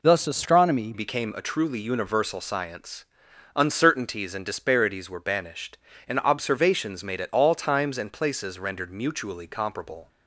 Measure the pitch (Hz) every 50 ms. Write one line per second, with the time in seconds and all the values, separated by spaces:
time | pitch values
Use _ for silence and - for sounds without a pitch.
0 | - 156 170 165 - 156 139 - - - 165 175 180 175 147 123 107 110 110 101
1 | 107 - - 123 117 110 101 - - - - 156 160 160 131 110 104 113 127 120
2 | 104 92 110 110 104 - - 92 - - 107 95 90 85 85 - - - - -
3 | - _ _ _ _ _ - - - - _ 143 143 151 - - 160 165 160 131
4 | 127 - - 107 98 90 95 98 92 101 98 - _ 135 131 123 110 101 98 95
5 | 87 - 92 87 _ 98 98 101 90 85 - - - - - _ _ _ - -
6 | - - 123 135 - 139 147 139 - - 139 120 165 185 190 - - 107 95 87
7 | 98 98 92 92 90 - - 120 139 156 170 - - 151 143 139 147 143 131 127
8 | 104 104 - - 156 147 127 - - 95 90 92 95 98 95 90 92 87 92 101
9 | 120 147 156 - - 101 90 87 85 85 - - 107 107 - 92 85 - 80 82
10 | 80 _ _ _ _